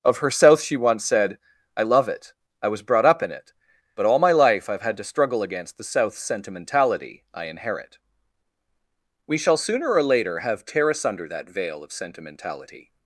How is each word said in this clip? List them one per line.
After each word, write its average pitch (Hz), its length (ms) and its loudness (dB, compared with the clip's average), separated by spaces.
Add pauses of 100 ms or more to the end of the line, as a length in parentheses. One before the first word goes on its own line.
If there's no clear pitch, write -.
Of 120 140 2
her 139 140 -2
South 156 300 8
she - 160 -6
once 117 280 0
said: 104 320 2 (400)
"I 110 60 0
love 120 260 2
it; - 240 -10 (280)
I 107 60 -2
was 107 140 -4
brought 113 240 2
up 160 160 4
in 90 100 -6
it, 69 220 -16 (420)
but 101 100 -2
all 120 140 4
my 180 120 4
life 135 380 4
I've 101 120 -6
had 110 160 -4
to 104 60 -12
struggle 123 400 0
against 90 340 -10
the 113 60 -16
South's 113 360 -2
sentimentality, 98 1120 -4
I 85 120 -10
inherit. 82 520 -10 (1300)
We 156 100 -2
shall 160 200 2
sooner 262 340 -4
or 170 120 2
later 113 360 0
have 110 260 -6
tear 151 240 0
asunder 101 400 -4
that 82 200 -10
veil 85 340 -6
of 71 80 -18
sentimentality. 78 1000 -12 (140)